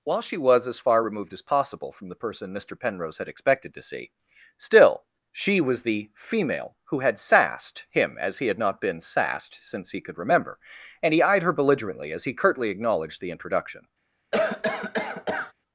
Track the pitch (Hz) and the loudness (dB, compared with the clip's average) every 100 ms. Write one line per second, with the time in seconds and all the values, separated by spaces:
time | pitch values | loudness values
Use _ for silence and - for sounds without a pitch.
0 | - 196 - 202 131 123 123 113 127 113 | -2 -4 -4 0 6 6 4 -2 4 4
1 | 110 104 98 95 - 143 135 95 69 - | 2 -4 -8 -12 0 0 0 -6 -12 -12
2 | 92 90 113 98 95 98 - 95 123 95 | -16 -8 -8 -8 -10 -10 -10 -6 -6 -4
3 | 82 - 98 - - 135 80 69 - 65 | -8 -8 -12 -2 2 2 -2 -14 -12 -12
4 | 62 _ _ _ - _ - 220 127 - | -14 _ _ _ -20 _ 6 10 10 8
5 | _ _ _ - - 202 131 120 120 107 | _ _ _ -6 0 2 2 0 -2 -4
6 | 107 _ - 226 151 78 57 _ _ 143 | -6 _ -4 -2 0 -2 -6 _ _ 0
7 | 131 107 - 196 90 60 - - - 156 | 0 0 4 4 4 -4 -12 -14 -4 0
8 | 101 - 92 95 123 95 104 98 104 82 | 0 -2 -6 -2 -2 0 -2 0 -4 -2
9 | - - 80 67 - - - 104 90 95 | -2 -2 -2 -4 -10 -14 -12 -10 -8 -10
10 | - 85 104 170 - - - - - - | -10 -8 0 0 0 -14 -20 -20 -20 -4
11 | 165 160 160 202 170 147 139 139 107 64 | 0 2 4 2 0 2 2 2 0 -8
12 | 73 82 135 - 190 135 113 95 117 92 | -8 -6 -8 0 0 2 -4 -2 0 0
13 | 78 - 90 85 87 90 - - _ _ | -2 -8 -10 -10 -2 -2 -2 -18 _ _
14 | _ _ _ - - - 640 - - - | _ _ _ 0 0 -2 -4 -4 -6 -6
15 | - - - - - _ _ | -6 -8 -6 -6 -8 _ _